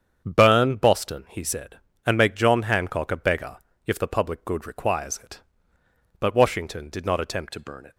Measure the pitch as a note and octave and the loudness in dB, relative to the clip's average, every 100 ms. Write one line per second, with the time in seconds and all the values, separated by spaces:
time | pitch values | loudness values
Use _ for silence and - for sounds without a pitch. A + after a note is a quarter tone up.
0 | _ _ G2+ F2+ A2 A2 B2+ A#2+ A#2+ F#2+ | _ _ -2 6 8 8 2 2 2 2
1 | - C#2 - - E2 - - - _ _ | -2 -12 -12 -10 -8 -8 -10 -20 _ _
2 | - A2+ G#2+ F#2+ A#2 A#2+ G#2+ G#2 F2+ E2 | -2 2 2 4 2 2 2 -2 -2 -6
3 | D2+ F2 - E2+ - - _ _ - - | -4 -2 0 -2 -6 -18 _ _ -6 -4
4 | F2+ - G2 E2 - F2 D2 - A2+ E2+ | -2 -2 -4 -6 -6 -6 -6 -6 -2 -2
5 | C#2 - - - _ _ _ _ _ _ | -6 -12 -14 -20 _ _ _ _ _ _
6 | _ _ G2+ A2 B2 - D#2+ E2 D2+ F#2+ | _ _ -2 4 2 2 -10 -12 -12 -8
7 | F2+ F2 E2 F#2+ D#2 - D2 C#2 C#2+ | -2 -2 -2 -8 -10 -16 -16 -18 -18